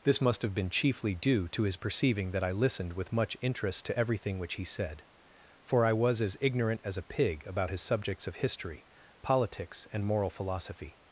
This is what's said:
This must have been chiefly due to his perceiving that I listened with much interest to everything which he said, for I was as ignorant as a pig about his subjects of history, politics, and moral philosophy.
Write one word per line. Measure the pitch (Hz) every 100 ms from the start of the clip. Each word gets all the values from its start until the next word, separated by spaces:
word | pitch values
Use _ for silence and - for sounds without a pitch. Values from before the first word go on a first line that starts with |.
This | - -
must | 127 113
have | 110
been | 98 92
chiefly | - 143 123 107
due | 87 135 120 87
to | -
his | 104 92
perceiving | 110 - 135 101 92
that | 92
I | 92
listened | 95 131 - 90
with | 87 90
much | 113 113 -
interest | 127 127 101 -
to | - -
everything | 117 110 104 95
which | 87
he | -
said, | 90 - 90 76 - - - - - -
for | - 123
I | 113
was | 110 120 113
as | 104 -
ignorant | 135 123 113 110
as | 104 95
a |
pig | - - 120 78 98
about | 95 92
his | 95
subjects | - 113 104 95 -
of | -
history, | 135 - 90 76 - - - -
politics, | - 131 113 - 87 - -
and | 107 101
moral | 107 95
philosophy. | - 98 92 - - 80 - -